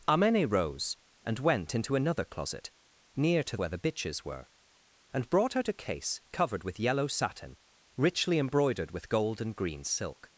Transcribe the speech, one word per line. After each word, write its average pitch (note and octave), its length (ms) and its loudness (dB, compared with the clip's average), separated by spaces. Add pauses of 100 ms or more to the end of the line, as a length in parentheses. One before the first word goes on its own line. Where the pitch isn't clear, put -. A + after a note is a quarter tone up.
Amene F3 440 4
rose, D#2+ 460 0 (260)
and A2 160 -2
went C3 360 2
into A#2+ 200 0
another C3+ 300 0
closet, - 460 -8 (460)
near D#3+ 260 4
to - 140 -6
where F2+ 120 0
the F2 100 -4
bitches - 460 -4
were, C2 240 -10 (640)
and B2+ 160 -2
brought G#3 260 2
out B3+ 140 0
a G3+ 100 -4
case - 420 -6 (120)
covered A2 320 0
with F#2 140 -4
yellow C3+ 280 2
satin, - 500 -4 (400)
richly E3 420 2
embroidered C3+ 520 2
with - 180 -8
gold A2 320 0
and A2 140 -4
green D#2 280 -2
silk. - 440 -6 (100)